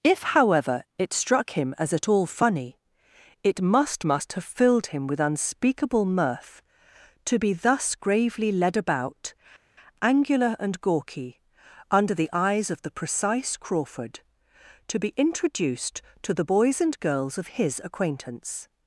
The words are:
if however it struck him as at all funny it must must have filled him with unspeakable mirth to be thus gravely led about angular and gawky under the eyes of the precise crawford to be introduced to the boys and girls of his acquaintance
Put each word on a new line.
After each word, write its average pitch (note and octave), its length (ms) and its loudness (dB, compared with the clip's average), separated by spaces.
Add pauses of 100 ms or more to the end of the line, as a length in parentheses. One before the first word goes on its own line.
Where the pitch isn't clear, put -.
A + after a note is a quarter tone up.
if F4+ 200 4
however D#3+ 600 2 (120)
it F#3 160 -2
struck - 380 0
him C3 260 -2
as D#3+ 160 -2
at E3 160 -2
all G3+ 160 4
funny D#3+ 540 0 (640)
it F#3+ 180 2
must G#3 460 2
must C#3+ 280 0
have F3+ 120 -8
filled B3 420 2
him C#3 200 -4
with C#3+ 120 -2
unspeakable G#3+ 880 0
mirth E3+ 560 -2 (640)
to A#3+ 120 0
be G#3 140 2
thus A#3 440 0
gravely G#3+ 580 0
led F3+ 240 2
about D3 560 -4 (680)
angular A#3+ 580 2
and G3 220 -6
gawky C#3+ 600 -4 (480)
under G3+ 240 4
the D#3+ 200 0
eyes G3 360 0
of E3 120 -4
the D3+ 100 -8
precise - 640 -4
crawford C3 640 -6 (680)
to A3 120 -4
be G#3 160 -2
introduced C#4 840 -2 (220)
to F#3+ 100 -2
the D#3 120 0
boys G#3+ 360 2
and E4 180 0
girls C3+ 400 -2
of - 200 -10
his D#3 260 -2
acquaintance - 840 -6 (200)